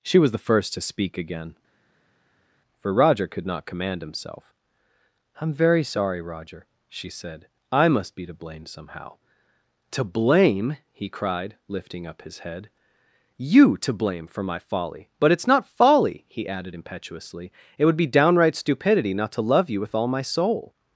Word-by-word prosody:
She 185 - +5
was 145 -7 +4
the 115 - -4
first 110 -4 0
to - - -6
speak 95 -4 -5
again, 80 -2 -9 1.2
for - - -5
Roger - - +4
could - - -10
not - - -7
command 90 0 -7
himself. 75 +1 -12 0.9
"I'm 155 +1 -4
very 165 +2 +3
sorry, 100 -8 -4
Roger," 80 -1 -14 0.2
she - - -11
said. - - -14 0.2
"I 150 +6 +5
must 130 - -1
be 90 - -11
to 90 - -15
blame 80 -1 -16
somehow." - - -16 0.8
"To - - -3
blame!" 125 - +2 0.2
he 100 - -10
cried, 95 +1 -6
lifting 90 -3 -10
up 80 - -16
his - - -15
head. 90 +5 -13 0.7
"You 240 - +7
to 135 - -3
blame 95 -7 -5
for 100 +4 -9
my 85 -3 -6
folly! - - -7
But 150 +2 +6
it's 175 +4 +1
not 270 +1 +4
folly," 275 +2 +4
he 110 -4 -9
added 95 -2 -9
impetuously: 85 +1 -14 0.3
"it 150 - +2
would 160 0 +4
be 170 -1 +1
downright 160 +3 +5
stupidity 160 - 0
not 105 +2 -4
to 115 - -3
love 135 - +2
you 100 - -4
with 105 - -8
all 110 +2 -1
my 130 +2 -3
soul." 175 - -2
110 Hz, 170 wpm, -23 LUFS, -, 1.2 s, You